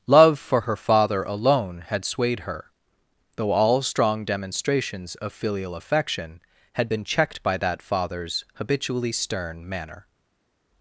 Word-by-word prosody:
Love 155 +2 +10
for 125 -2 +1
her 110 -1 -2
father 105 -1 +3
alone 100 -4 +1
had 100 - -3
swayed 120 +2 -1
her; - - -9 0.6
though 105 -3 -1
all 120 +6 +4
strong 110 -4 +1
demonstrations 100 - -2
of 105 -1 -8
filial 95 -5 -5
affection 85 - -2 0.3
had 120 -2 -1
been 110 -1 -2
checked - - 0
by - - +1
that - - -2
father's 90 -2 -3
habitually 125 -4 -2
stern 85 -6 -4
manner. 90 -5 -9
105 Hz, 135 wpm, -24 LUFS, 90-125 Hz, 0.6 s, Love